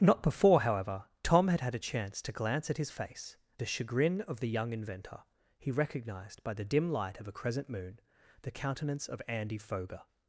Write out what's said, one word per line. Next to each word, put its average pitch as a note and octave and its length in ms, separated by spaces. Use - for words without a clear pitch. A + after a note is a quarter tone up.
Not - 200
before, E3+ 380
however, G2 420
Tom F3+ 260
had F3 140
had B2 140
a A2+ 100
chance G2+ 380
to - 80
glance A#2+ 400
at D3 60
his D3+ 120
face, - 480
the - 140
chagrin C3 520
of D3 180
the A#2+ 100
young A2+ 220
inventor, G#2 500
he C#3+ 100
recognized, A#2 720
by A2 120
the G#2 100
dim D3+ 260
light G2+ 300
of G#2 80
a G2+ 40
crescent B2 360
moon, G2 320
the C#3 80
countenance C#3+ 580
of B2+ 200
Andy A2 300
Foger! F#2 440